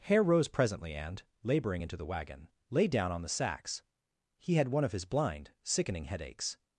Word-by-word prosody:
Hare 210 +2 +7
rose 170 -5 +6
presently 100 - 0
and, 80 +8 -7 0.2
laboring 110 - +1
into 85 - -7
the - - -8
wagon, 70 +5 -7 0.2
lay - - +5
down 90 -1 +1
on 85 0 -4
the 85 - -9
sacks. - - -2 0.6
He 175 - -1
had 145 -6 +4
one 145 +1 +3
of 115 - -3
his 95 -3 -3
blind, 75 -5 -1
sickening 80 -7 0
headaches. - - -5
100 Hz, 185 wpm, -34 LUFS, -, 0.6 s, Hare